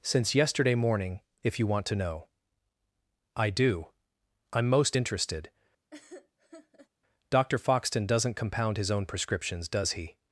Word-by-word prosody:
"Since 120 -7 +2
yesterday 145 -3 +4
morning, 110 -5 0 0.2
if 115 0 -1
you 110 - +2
want 105 -1 -1
to 105 - -1
know." 85 -4 -5 1.1
"I 110 -2 +1
do. 95 -7 +1 0.6
I'm 115 +1 +1
most 135 +1 +4
interested. 125 -2 -1 1.8
Doctor 130 0 +3
Foxton 120 -4 +1
doesn't 115 +1 +2
compound 110 0 -2
his 105 -1 -1
own 100 -2 -1
prescriptions, 85 -3 -4
does 100 0 0
he?" 85 0 -9
110 Hz, 130 wpm, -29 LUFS, 100-125 Hz, 1.8 s, yesterday